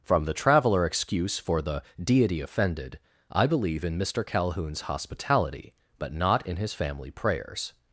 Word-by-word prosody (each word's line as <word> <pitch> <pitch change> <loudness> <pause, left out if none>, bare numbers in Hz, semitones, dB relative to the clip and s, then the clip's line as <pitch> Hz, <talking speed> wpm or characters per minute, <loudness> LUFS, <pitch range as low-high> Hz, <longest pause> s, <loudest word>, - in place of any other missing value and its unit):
From 75 - +3
the 80 - -2
traveler 120 - +5
excuse 90 +3 -1
for 85 -3 -1
the 75 -2 -5 0.2
"Deity 110 - +4
offended." 80 - -2 0.3
I - - +4
believe 90 - 0
in 85 -1 -3
Mister 95 +1 -1
Calhoun's 85 -3 -2
hospitality, - - -2 0.3
but - - -6
not 90 +5 +2
in 90 -2 -5
his 105 +2 -3
family 70 -7 -6
prayers. - - -3
85 Hz, 150 wpm, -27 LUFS, 75-100 Hz, 0.3 s, traveler